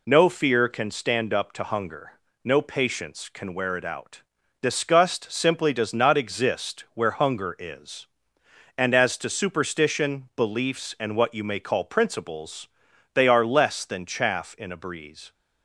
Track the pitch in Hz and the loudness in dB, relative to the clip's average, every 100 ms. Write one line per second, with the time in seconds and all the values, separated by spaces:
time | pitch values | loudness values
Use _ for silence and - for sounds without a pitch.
0 | - 147 180 - 147 123 120 - 107 - | 6 6 6 4 2 4 2 0 -6 -4
1 | - 117 110 101 98 - 98 107 92 78 | -2 0 0 -2 -2 -8 -4 -4 -4 -12
2 | 92 _ _ _ 120 147 151 143 127 - | -18 _ _ _ 0 0 0 -2 -2 -4
3 | 80 - - - 98 87 92 90 85 73 | -10 -12 -16 -12 -10 -6 -4 -4 -8 -10
4 | - - _ _ _ _ 127 - - 165 | -14 -20 _ _ _ _ -4 -4 4 6
5 | 180 - - - 165 165 156 120 107 117 | 6 0 -10 0 0 2 0 0 -2 2
6 | 131 147 113 95 123 85 - - - - | 4 4 -2 -2 0 0 -8 -12 -16 -2
7 | 113 - 143 117 95 - 85 69 76 - | -2 2 0 0 -6 -8 -14 -14 -16 -20
8 | - _ _ _ _ _ _ - 127 127 | -20 _ _ _ _ _ _ -2 2 4
9 | 127 - 120 - 202 160 135 - 151 - | 4 0 -6 -4 -2 -2 -4 0 0 0
10 | 143 139 131 - 110 110 131 131 - - | -2 -4 -10 -2 -2 0 -4 -6 -12 -8
11 | 110 107 117 107 104 101 - 104 90 - | -4 0 0 0 -6 -6 -2 -4 0 0
12 | 233 - 85 80 80 - - _ _ _ | 0 -4 -10 -12 -12 -16 -18 _ _ _
13 | _ 139 127 120 113 139 131 - - 95 | _ 2 6 6 4 2 2 -2 -8 -10
14 | 90 - 117 92 80 - 101 87 92 85 | -8 -4 -2 -2 -8 -14 -12 -10 -10 -12
15 | 76 78 - _ _ _ | -14 -20 -20 _ _ _